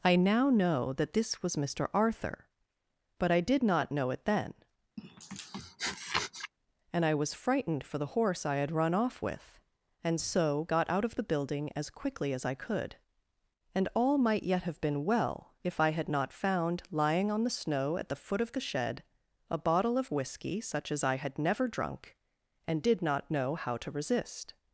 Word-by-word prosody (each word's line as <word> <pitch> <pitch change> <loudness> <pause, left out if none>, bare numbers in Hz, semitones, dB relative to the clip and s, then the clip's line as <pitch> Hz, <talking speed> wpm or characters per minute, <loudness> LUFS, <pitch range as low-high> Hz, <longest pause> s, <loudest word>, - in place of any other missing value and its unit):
I 180 -1 +8
now 210 +9 +6
know 175 - +3
that 150 +2 -2
this 220 -1 0
was 180 -1 0
Mister 145 -3 -1
Arthur. 220 +2 0 0.7
But 180 -1 +3
I 170 - +6
did 265 +10 +3
not 175 - +3
know 140 -3 0
it - - -5
then, 210 0 0 2.4
and 170 -1 +2
I 155 -1 +4
was 150 0 0
frightened 240 - 0
for 150 - -6
the 145 -1 -5
horse 210 -9 +1
I 145 -2 0
had 145 +2 0
run 160 +1 +2
off 240 +7 0
with, - - -7 0.4
and 165 -1 +1
so 155 -4 +1
got 165 -1 +2
out 190 +6 +2
of 235 - -4
the 250 - -1
building 150 -4 -2
as 150 0 -4
quickly 270 - -4
as 130 - -5
I 125 - 0
could. 130 - -5 0.8
And 190 +1 +1
all 270 +5 +4
might 220 -5 +3
yet 180 0 +1
have 170 -2 -5
been 145 -1 -1
well 225 +3 0
if 180 -3 -4
I 155 0 +6
had 155 0 -2
not 140 -3 0
found, 175 -3 0
lying 160 +6 +2
on 215 +2 +1
the - - +2
snow 150 - -1
at - - -6
the 140 0 -5
foot 200 +2 -2
of 235 - -1
the 265 - -3
shed, 275 - -2 0.5
a 165 - -1
bottle 180 +10 +3
of 260 0 -1
whiskey 145 - -3
such 150 -10 -4
as 150 -1 -1
I 130 -1 +3
had 135 +1 -6
never 200 +12 +2
drunk 230 - -6 0.5
and 160 -1 -1
did 235 -1 +4
not 145 -2 -1
know 140 -1 0
how 120 -7 -3
to 115 - -8
resist. 150 - -3
165 Hz, 190 wpm, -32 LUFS, 145-210 Hz, 2.4 s, I